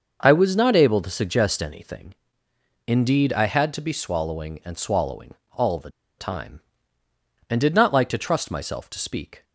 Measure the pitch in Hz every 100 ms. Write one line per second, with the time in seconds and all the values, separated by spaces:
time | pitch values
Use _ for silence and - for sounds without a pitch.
0 | _ _ 135 156 190 190 254 196 139 107
1 | 90 - 98 123 104 - 76 - - 50
2 | - - _ _ _ _ _ _ - 120
3 | 120 139 139 107 107 143 151 147 156 -
4 | - 85 80 80 78 78 87 85 - 98
5 | 69 58 60 - _ - 117 85 - _
6 | _ _ - 90 53 - _ _ _ _
7 | _ _ _ _ _ 120 147 175 233 135
8 | 123 113 - 165 - 76 - 62 - -
9 | - 85 71 - _